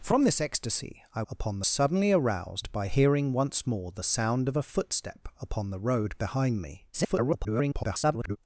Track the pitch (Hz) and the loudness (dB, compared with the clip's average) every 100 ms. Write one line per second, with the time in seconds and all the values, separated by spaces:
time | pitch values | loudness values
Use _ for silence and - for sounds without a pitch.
0 | - 247 262 - 151 - 117 - - - | 4 6 6 4 -2 -2 -4 -6 -8 -14
1 | - 117 110 - 110 98 95 - 139 185 | -10 -8 -6 -4 -4 -2 -2 0 2 2
2 | 202 185 123 95 87 92 - 107 98 135 | 4 4 2 0 -4 -10 -6 -4 0 4
3 | 139 143 139 127 139 - - 107 90 92 | 6 4 2 0 0 -2 -2 -2 -4 -6
4 | - - 113 123 131 143 - - - - | -4 0 2 2 0 -2 -2 -4 -2 -6
5 | 101 - - _ - - 98 95 110 123 | -6 -12 -14 _ -6 -4 -4 -4 0 0
6 | 107 - 104 135 131 110 76 82 - - | 0 -4 -4 0 0 0 -4 -12 -14 -2
7 | - 185 131 - - 110 143 - 107 95 | 0 2 0 0 0 0 0 0 -2 0
8 | 151 120 113 104 | 0 0 -6 -6